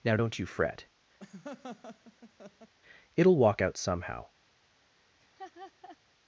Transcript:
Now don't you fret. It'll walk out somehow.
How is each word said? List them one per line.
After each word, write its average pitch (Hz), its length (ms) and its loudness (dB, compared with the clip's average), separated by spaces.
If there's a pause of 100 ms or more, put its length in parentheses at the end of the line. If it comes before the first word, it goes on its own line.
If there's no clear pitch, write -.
Now 110 140 2
don't 113 240 -2
you 98 60 -4
fret. - 400 -4 (2250)
It'll 175 220 6
walk 107 260 4
out 92 160 0
somehow. 90 500 -6 (2000)